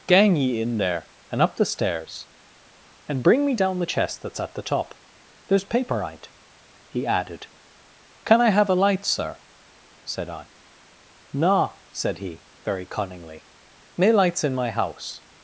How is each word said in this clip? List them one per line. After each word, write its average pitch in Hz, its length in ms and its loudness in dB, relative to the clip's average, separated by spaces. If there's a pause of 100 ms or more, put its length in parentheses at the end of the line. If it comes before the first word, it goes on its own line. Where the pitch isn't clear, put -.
Gang 190 280 6
ye 127 240 2
in 117 180 0
there, 90 320 0 (220)
and 120 100 0
up - 140 2
the 208 100 2
stairs, 85 640 -4 (800)
and 135 160 -2
bring 254 220 0
me 277 100 -2
down 190 240 -2
the 180 60 -2
chest - 380 -4
that's - 180 -10
at 92 160 -8
the - 60 -6
top. - 380 -4 (480)
There's 196 160 2
paper 131 400 -2
in't," 80 260 -10 (580)
he 127 180 -4
added. 90 420 -2 (760)
"Can 233 160 6
I 233 80 4
have 190 200 4
a 185 60 4
light, 190 300 2
sir?" 78 340 -4 (640)
said 85 260 -8
I. 78 200 -12 (840)
"Na," 160 420 2 (160)
said 92 280 -4
he, 87 240 -8 (200)
very 92 220 -4
cunningly. 90 600 -8 (520)
"Nae 196 140 4
lights 190 320 2
in 131 120 0
my 123 160 -2
house." 95 500 -4 (220)